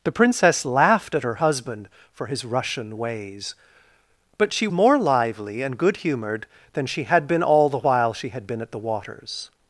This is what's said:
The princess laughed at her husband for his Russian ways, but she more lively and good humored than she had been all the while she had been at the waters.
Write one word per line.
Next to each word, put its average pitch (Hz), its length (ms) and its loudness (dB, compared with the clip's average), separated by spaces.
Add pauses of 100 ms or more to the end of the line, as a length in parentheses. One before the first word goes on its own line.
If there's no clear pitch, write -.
The - 80 -2
princess 220 540 4
laughed 151 500 2
at 139 80 -2
her 120 120 -4
husband 123 520 -2 (260)
for - 140 -10
his 127 160 -6
Russian 113 560 -6
ways, 104 580 -10 (840)
but - 160 2
she 220 180 -2
more 220 260 6
lively 117 640 0
and 131 160 -6
good 180 200 2
humored 113 480 -4 (280)
than 139 120 -4
she 151 180 -6
had 160 240 2
been 170 160 2
all 151 260 6
the 135 80 -2
while 120 340 2
she 123 180 -8
had 110 180 -12
been 113 140 -6
at 110 100 -10
the 120 60 -10
waters. - 720 -8 (200)